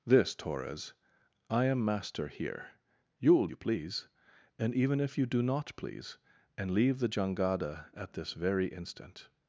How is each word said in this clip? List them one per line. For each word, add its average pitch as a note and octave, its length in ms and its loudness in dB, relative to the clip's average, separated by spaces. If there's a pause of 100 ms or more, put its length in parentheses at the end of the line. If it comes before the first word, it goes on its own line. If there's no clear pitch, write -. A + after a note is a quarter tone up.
"This, A#2 300 6
Torres. C#2+ 580 -6 (560)
I A#2+ 160 2
am C3 200 2
master G2+ 420 -2
here. - 440 -8 (480)
You D3+ 160 6
will A#2 140 2
you - 60 -8
please, G2 520 -4 (500)
and A#2 160 0
even C3+ 260 2
if C#3+ 180 -2
you C3+ 80 2
do A#2+ 180 0
not C3 340 -2
please, - 400 -10 (400)
and F#2+ 140 -4
leave B2 280 4
the A#2+ 100 2
jangada F#2 840 0
at G2+ 200 -10
this D#2+ 200 -6
very F#2 340 2
instant!" - 640 -12 (200)